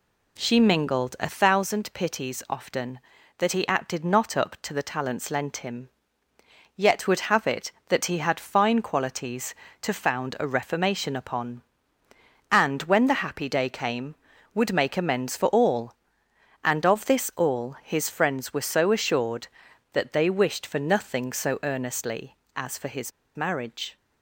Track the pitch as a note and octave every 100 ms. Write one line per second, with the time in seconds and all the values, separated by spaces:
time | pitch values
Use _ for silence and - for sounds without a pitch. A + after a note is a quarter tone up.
0 | _ _ _ - - A#3 A3 E3 C#3+ C3
1 | B2+ - - - G3 G3 G3 G#3 G#3 -
2 | F3 - C3 B2+ - C3+ - C3 B2 B2+
3 | _ _ _ - F3+ F#3 - F#3 - E3+
4 | E3+ F3 A3+ C#3+ A#2+ - - C#3+ - D#3
5 | C3+ A#2 - D3 C#3+ - C3 A#2+ B2+ _
6 | _ _ _ _ _ _ _ - G3 -
7 | - F#3 - G#3+ D3+ A2+ - _ _ F3+
8 | - F3 D#3+ E3 - G3+ G#3 A#3 - C#3+
9 | C3 - B2+ B2 - - - _ - G3+
10 | D3+ B2+ C3 - D3 B2+ - E3 F#3 G3
11 | - C3+ - B2 A#2+ A#2+ _ _ _ _
12 | _ _ _ _ _ G3+ D3+ C#3 D#3 G3+
13 | C4 C#4 D3+ - C#3 C#3 B2+ - B2 A#2+
14 | C3+ - _ _ _ G#3 A#3 F3+ C#3 -
15 | F3 B2+ B2+ - E3+ A3 A#3 A#2+ A#2 _
16 | _ _ _ _ _ _ D#3+ D#3 F3 G#3+
17 | - C4 - - E3 B2 A#2+ C#3 - D#3
18 | - - D#3 C3+ - D3 - D#3+ F3+ A3
19 | - D3 A#2 A#2 - _ - _ _ C#3
20 | C3 D3+ E3 F#3+ F3+ - - D3 C#3+ G3+
21 | - B2+ B2+ - D3 C3+ D3 C3+ B2 -
22 | A#2+ A2+ - _ _ - B2+ - C#3 C#3
23 | A#2 _ _ - E3 D#3+ A#2+ - - -
24 | _ _